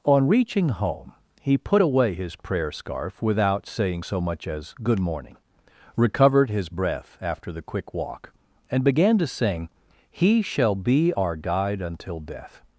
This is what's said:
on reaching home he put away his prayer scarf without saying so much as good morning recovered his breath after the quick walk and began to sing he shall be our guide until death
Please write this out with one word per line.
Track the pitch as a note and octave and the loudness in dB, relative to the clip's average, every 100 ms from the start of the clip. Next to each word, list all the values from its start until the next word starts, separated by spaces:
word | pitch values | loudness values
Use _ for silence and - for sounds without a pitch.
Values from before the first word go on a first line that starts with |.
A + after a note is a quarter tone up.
on | - C#3 C3+ | 4 4 4
reaching | A#3 A#3 G3+ E3+ | 2 2 0 0
home | F2+ F#2+ - - _ _ _ | 0 -2 -4 -12 _ _ _
he | C#3+ C#3 | 0 0
put | - G3+ | 2 2
away | E3+ C3 A#2 | 4 4 2
his | F2 F2 - | 0 -8 -10
prayer | - F2+ D#2 | -4 -2 -2
scarf | - - C2 E2+ - | -6 -8 -6 -6 -2
without | A2 G#2 G2 G2 - | -2 2 2 0 -4
saying | - G2 F2 | -2 -2 -2
so | - F#2+ | -4 -2
much | F2 E2 - | -2 -4 -6
as | D#2 D#2 - | -8 -10 -6
good | A2+ G#2 | 0 0
morning | F2+ D2+ B1 - _ _ _ _ - - | 0 -4 -10 -20 _ _ _ _ -10 0
recovered | A2+ - C#3 C#3 C3 | 0 4 6 6 2
his | G#2 E2+ | 0 -4
breath | E2+ F2+ C#2+ - - | -2 -2 -2 -8 -8
after | F2+ E2+ - | -6 -6 -8
the | E2 | -10
quick | - G2+ - F2 | -6 -8 -6 -8
walk | C2+ A#1+ - _ _ _ _ | -8 -10 -18 _ _ _ _
and | C3 | 2
began | C3 C3+ G3 A3 | 2 4 4 2
to | D#3 | 0
sing | - A2 E2+ E2 _ _ _ _ | 0 -2 -2 -6 _ _ _ _
he | - F3+ A#3 | 0 2 2
shall | G3+ - A#2 F#2+ | 0 0 0 2
be | G2 C3+ E3+ | 2 2 2
our | E3 F#2 D#2+ | 0 -2 -2
guide | E2+ F2+ G2+ G2+ | -2 0 0 -2
until | F2 E2+ - E2 | -6 -8 -8 -8
death | D2+ - - - _ | -8 -12 -14 -20 _